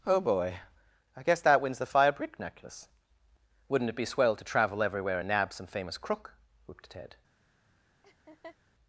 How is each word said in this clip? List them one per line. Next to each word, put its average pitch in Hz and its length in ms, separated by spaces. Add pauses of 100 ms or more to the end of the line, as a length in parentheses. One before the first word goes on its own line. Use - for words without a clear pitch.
"Oh, 190 120
boy! 92 360 (600)
I 131 60
guess 165 200
that 143 200
wins 131 160
the 127 80
fire 139 260
brick - 280
necklace! - 480 (800)
Wouldn't 123 200
it 113 60
be 117 100
swell 117 300
to - 80
travel 107 380
everywhere 95 380
and 90 100
nab 101 240
some 92 140
famous 90 320
crook!" - 380 (320)
whooped - 220
Ted. - 280 (1700)